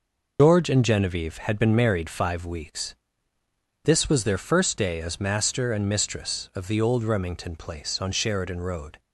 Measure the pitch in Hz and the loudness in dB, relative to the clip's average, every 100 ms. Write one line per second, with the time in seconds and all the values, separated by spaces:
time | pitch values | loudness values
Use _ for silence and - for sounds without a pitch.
0 | _ _ _ - 151 175 160 131 117 104 | _ _ _ 6 6 6 4 4 4 4
1 | 95 87 80 - - 107 113 110 120 90 | 2 -2 -4 -6 -4 2 4 4 4 2
2 | 80 - 92 87 87 85 76 - - - | -2 -4 -2 -2 -6 -8 -10 -10 -10 -12
3 | _ _ _ _ _ _ _ _ - - | _ _ _ _ _ _ _ _ 2 2
4 | - 147 107 95 - 170 190 - 98 82 | 2 0 2 -2 2 0 2 -2 -2 -2
5 | 85 - 98 104 - - 123 107 101 104 | -6 -4 -2 -2 -2 -2 -2 0 0 0
6 | - - - - - 101 92 110 110 123 | -2 -6 -8 -8 -8 -10 -2 0 2 0
7 | 110 107 90 85 90 80 - 80 - - | 0 -2 -2 -6 -10 -10 -12 -10 -8 -4
8 | 95 98 113 101 92 87 90 87 71 - | -2 -2 -2 -2 -4 -6 -6 -6 -10 -18
9 | _ | _